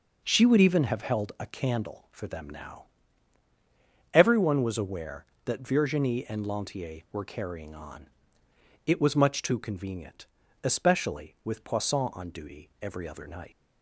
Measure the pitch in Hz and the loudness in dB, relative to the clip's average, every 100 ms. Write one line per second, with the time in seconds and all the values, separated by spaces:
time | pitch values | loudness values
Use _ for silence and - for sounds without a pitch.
0 | _ _ - - 240 226 185 175 120 110 | _ _ -2 6 8 8 8 6 2 -2
1 | - 117 104 - - - 131 117 90 - | -2 -2 -2 -8 -12 -4 -2 0 -4 -10
2 | _ - 101 82 71 - 69 - - _ | _ -12 -10 -8 -10 -12 -14 -16 -20 _
3 | _ _ _ _ _ _ _ _ _ _ | _ _ _ _ _ _ _ _ _ _
4 | _ 156 190 233 175 143 117 107 95 92 | _ 6 8 6 4 2 2 0 -4 -4
5 | 78 71 _ _ - 113 - 135 147 147 | -8 -10 _ _ -6 -6 0 0 2 0
6 | 135 120 - 107 104 104 98 98 82 80 | 0 -2 -4 -6 -4 -4 -6 -8 -10 -12
7 | _ 104 98 - 92 85 78 78 76 71 | _ -8 -6 -6 -6 -8 -12 -14 -14 -16
8 | 78 _ _ _ _ _ _ _ - 160 | -20 _ _ _ _ _ _ _ -2 2
9 | 143 147 139 - - 120 - 95 95 92 | 2 6 4 2 -4 -4 -4 -6 -6 -8
10 | 76 - - _ _ _ - - 180 180 | -12 -18 -20 _ _ _ -4 2 2 2
11 | - 73 - _ 110 110 - 113 - 143 | -2 -6 -10 _ -6 -6 -2 -2 0 -2
12 | 127 - 90 82 76 73 - _ 101 92 | -2 -6 -10 -10 -14 -16 -20 _ -8 -6
13 | 82 - 73 90 78 _ _ _ | -8 -10 -12 -12 -14 _ _ _